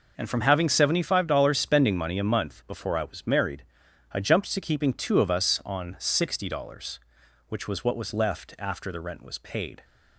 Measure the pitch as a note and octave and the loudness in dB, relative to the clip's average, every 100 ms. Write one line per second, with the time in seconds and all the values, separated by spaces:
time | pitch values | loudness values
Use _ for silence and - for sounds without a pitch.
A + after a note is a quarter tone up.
0 | _ - A#2 B2 A#2 D3 E3+ - C#3+ F3 | _ -10 -2 0 4 4 4 4 4 2
1 | E3 F#3 E3 C#3+ C#3+ C#3+ - D3 B2 F2+ | 2 2 4 4 4 2 2 4 4 2
2 | E2 F#2 G2+ A2+ D#2 - - G2 G2 E2 | -2 -2 0 0 -2 -8 -14 -8 -2 -2
3 | D2+ - - C#3+ F#2+ C#2+ - _ _ _ | -4 -8 0 0 0 -6 -14 _ _ _
4 | _ - G2 F3 - - - D3+ C#3+ - | _ -6 4 2 2 -8 -2 0 0 -2
5 | - G3 F#2+ F2+ - - - G2 F2 F2+ | 2 2 4 2 0 -2 -4 -6 -8 -8
6 | - - E3+ - F#2+ D2+ A1+ G#1+ - - | -4 -2 -2 -4 -6 -6 -8 -12 -14 -14
7 | _ _ _ _ _ A2 - G2 A#2+ A#2+ | _ _ _ _ _ -8 -4 -2 0 -2
8 | A2 G#2+ G#2+ E2+ - - G2 F2+ G2 E2+ | -4 0 0 -2 -10 -8 -6 -6 -8 -8
9 | E2+ - C2 - - A2 D#2+ G#1 _ _ | -8 -10 -12 -14 -10 -8 -8 -12 _ _
10 | _ | _